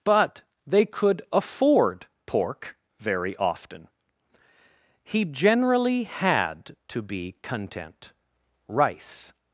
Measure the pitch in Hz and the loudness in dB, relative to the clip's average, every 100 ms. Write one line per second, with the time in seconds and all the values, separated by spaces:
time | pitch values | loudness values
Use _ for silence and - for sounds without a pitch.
0 | - 208 185 - _ _ - 190 214 - | 4 4 4 -2 _ _ 0 2 2 2
1 | 202 180 - 190 - - 277 269 107 92 | 2 2 0 -2 -2 0 4 6 4 -2
2 | - _ - 113 92 - - - _ _ | -18 _ -4 -2 -2 -6 -14 -18 _ _
3 | 107 92 90 95 95 82 - 85 82 _ | -4 -2 -4 -2 -2 -2 -12 -20 -20 _
4 | _ _ _ _ _ _ _ _ _ _ | _ _ _ _ _ _ _ _ _ _
5 | - 220 190 135 190 233 254 247 247 247 | -4 -4 -2 0 2 2 2 0 0 -2
6 | 220 - 190 131 85 80 - - - 120 | -6 -4 0 0 -2 -6 -18 -20 -10 -10
7 | 101 98 90 - - 117 98 98 80 _ | -6 -8 -8 -12 -10 -8 -8 -10 -14 _
8 | - _ _ _ _ _ - 110 135 85 | -20 _ _ _ _ _ -8 -2 -2 -2
9 | - - - _ _ | -18 -18 -20 _ _